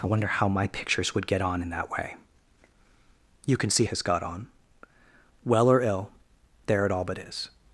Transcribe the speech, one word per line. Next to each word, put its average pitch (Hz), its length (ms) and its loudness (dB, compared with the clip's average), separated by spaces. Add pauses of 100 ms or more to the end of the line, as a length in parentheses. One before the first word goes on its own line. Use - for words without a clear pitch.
"I - 60 -2
wonder 107 200 2
how - 200 0
my 98 200 0
pictures - 460 -4
would 98 140 -2
get 95 140 0
on 90 200 -2
in 85 120 -4
that 80 200 -6
way." - 260 -6 (1300)
"You 131 120 4
can 107 140 -2
see - 160 4
has - 160 -6
got 87 200 0
on. 87 260 -10 (960)
Well 120 260 6
or 127 100 6
ill, 104 300 -2 (560)
there 101 200 2
it 98 60 0
all 92 120 -2
but 92 140 -6
is. - 300 -12 (260)